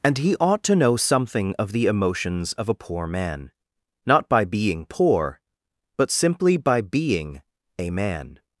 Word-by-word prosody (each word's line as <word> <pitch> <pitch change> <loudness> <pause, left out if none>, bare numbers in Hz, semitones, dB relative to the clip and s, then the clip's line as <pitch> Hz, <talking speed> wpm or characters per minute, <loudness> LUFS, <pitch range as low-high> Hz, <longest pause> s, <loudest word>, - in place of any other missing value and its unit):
And 140 0 +3
he 175 +8 +1
ought 195 +6 +2
to 205 - +4
know 120 -9 +4
something 115 -6 +1
of 110 -3 -3
the 115 +1 0
emotions 90 -3 -1
of - - -7
a - - 0
poor 85 -1 -8
man, 85 -6 -6 0.5
not - - +4
by 115 -3 +4
being 95 -4 -3
poor, - - +1 0.6
but - - +1
simply 175 +1 +3
by 125 -6 +2
being 85 - -3 0.4
a 90 -1 -5
man. 90 -8 -6
105 Hz, 160 wpm, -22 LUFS, 90-140 Hz, 0.6 s, to